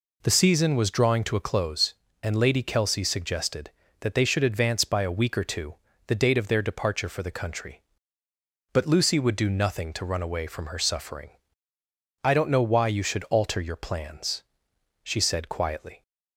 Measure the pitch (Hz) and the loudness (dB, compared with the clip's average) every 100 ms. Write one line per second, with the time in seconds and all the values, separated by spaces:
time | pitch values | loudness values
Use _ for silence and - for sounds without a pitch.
0 | _ _ - - 185 160 160 135 104 - | _ _ 2 4 6 4 2 2 2 4
1 | 117 113 110 104 - 104 82 76 - - | 4 4 0 -2 0 0 0 -2 -2 -4
2 | _ _ 110 107 123 131 120 120 104 - | _ _ -2 2 4 2 0 0 0 -2
3 | 92 98 87 85 - 76 76 _ _ _ | -2 -4 -4 -4 -4 -6 -14 _ _ _
4 | 110 127 131 - 135 107 117 117 - 104 | -2 0 2 2 0 2 0 0 0 0
5 | 95 90 120 - 98 - 76 - _ _ | 0 0 0 0 -4 -6 -8 -12 _ _
6 | - 110 127 127 104 110 104 - 110 - | -4 2 4 2 2 0 0 -2 -4 -2
7 | 90 - 90 - 87 - - - _ _ | -6 -6 -8 -6 -8 -8 -12 -18 _ _
8 | _ _ _ _ _ _ _ 127 151 175 | _ _ _ _ _ _ _ 0 4 4
9 | - 156 123 104 107 98 101 - 82 - | 4 2 2 2 0 2 0 -2 -8 -8
10 | 90 92 85 85 80 - 78 85 - 78 | -4 -4 -2 -4 -6 -8 -8 -4 -2 -2
11 | - 73 76 _ _ _ _ _ _ _ | -8 -14 -14 _ _ _ _ _ _ _
12 | _ _ 135 143 147 131 117 117 113 104 | _ _ 2 2 4 2 4 4 4 0
13 | 95 104 - 113 104 101 82 80 - 85 | -2 -4 0 0 2 -4 -4 -8 -6 -8
14 | 76 76 - - _ _ _ _ _ _ | -8 -10 -8 -8 _ _ _ _ _ _
15 | - 110 - 85 80 - 80 76 - - | -6 -2 0 -2 -6 -4 -4 -4 -12 -20
16 | _ _ _ | _ _ _